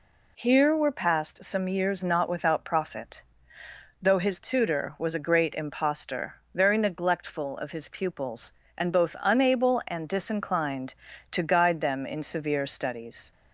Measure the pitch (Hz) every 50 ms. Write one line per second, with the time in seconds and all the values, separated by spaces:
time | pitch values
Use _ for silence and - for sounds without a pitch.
0 | _ _ _ _ _ _ _ - - 240 254 262 285 302 311 311 302 294 277 -
1 | 202 175 165 156 156 - - - - - - 190 185 185 190 190 190 196 196 185
2 | 185 180 175 170 170 160 175 170 - 165 160 151 _ - 170 160 147 - - -
3 | 113 - - - _ _ _ _ _ _ - - - - - - - - _ _
4 | - 190 190 185 170 202 190 - - - - 262 233 185 151 143 - 147 147 -
5 | 160 165 160 160 143 165 170 165 165 156 - - 156 147 - - 160 147 147 -
6 | - - 131 123 - - - _ _ _ - 170 190 202 208 220 214 202 170 -
7 | 175 180 175 175 - - - 175 147 139 - - - 147 - 160 147 - - -
8 | 190 185 - - 135 123 113 120 - - _ _ _ _ _ - 180 175 165 180
9 | 170 160 - - - 196 220 254 269 254 262 240 254 254 254 233 - - 175 165
10 | 160 151 190 196 - - 220 208 - - 190 170 156 143 139 131 131 131 - _
11 | - - - - _ _ - - 170 151 185 175 175 175 175 156 160 143 135 135
12 | 135 - - 156 151 - - 165 147 156 147 143 139 135 - - - 131 120 117
13 | 117 117 113 - - - _ _ _ _